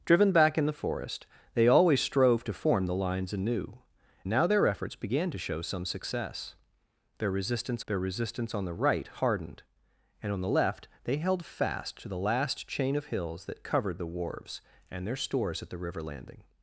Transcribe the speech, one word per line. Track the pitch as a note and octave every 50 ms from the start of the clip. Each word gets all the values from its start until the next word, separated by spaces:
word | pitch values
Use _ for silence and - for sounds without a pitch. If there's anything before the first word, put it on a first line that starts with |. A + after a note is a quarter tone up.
| _
Driven | - E3 F3 G#3 G3+
back | F3 E3 D#3 D#3 D3
in | D#3+ D3
the | D3 D3+
forest | - - F2 D2+ C#2 B1+ - - - - _ - - - - _
they | A#2+ A#2
always | A#2+ B2+ D#3 F#3 F3 D3 A#2+
strove | - - - C3+ C3 B2+ A#2+ A2+ -
to | A#2 G2+
form | - - D#3+ B2+ G2 F#2+
the | F2+ F2+
lines | F#2+ G2 F2+ F#2 F#2+ F#2+ F2+ -
anew, | F#2+ F#2+ A2+ A#2+ G2+ E2 - A2+ - _ _ _ _ _ _ _ _ _ F#2+
now | G#2+ B2+ D#3+
their | F3+ G#3 G#3 D#3+ A2
efforts | F#2+ - F#2+ - -
began | _ - F#2+ A#2 C#3+ F3+ F3+
to | A#2+ F#2
show | - - E2+ E2
some | D#2+ - - F2+ F2+
success. | - - F#2 - - - A#2+ A2 E2 - - - - - _ _ _ _ _ _ _ _ _ _ _ _ _
Their | A2 G2+
resistance | F#2+ G2 F#2+ A2+ A#2+ A#2 - - A#2+ A#2 -
their | - G#2 F#2
resistance | F#2 F#2+ F#2 A2 A#2 A2 - - A#2 A2 -
on | G#2 F#2+
the | F2+ E2+
right | F#2 B2 C#3+ A2 E2 -
hardened, | - - - C3 B2 A2 F2+ D#2+ - - - - _ _ _ _ _ _ _ _ _ _ _
and | - G#2
on | G2+ F#2
the | F#2 F#2+ B2+
left | D#3+ B2 F#2+ - - - - - _ _
they | - C3
held | D3+ D#3+ F#3 F#3+ F3+ E3
fast | - - - D3 F#2+ C2 - - - - -
to | -
the | G#2 G2
last | F2+ F#2+ G#2 A#2 B2 C#3 C3+ - - -
chain | - - - C3+ C3 C#3
of | D3 C#3+
hills | - A#2+ G2+ F2 D#2+ D#2+ E2 -
that | - - - _
covered | - - C#3 G#2+ G2 F2
the | F2+ F2
wharves | E2 E2+ F2 F2 E2+ - - - - - - _ - - - _ _
and | - F2+ F2+
their | G2+ B2+
stores | C3 - - - C3 A2 F2+ D#2+ -
at | - E2+
the | F#2+
river | F2 F2+ E2+ F2+ E2 D#2+
landing. | D#2 C#2+ C2+ - - - - - _ _ _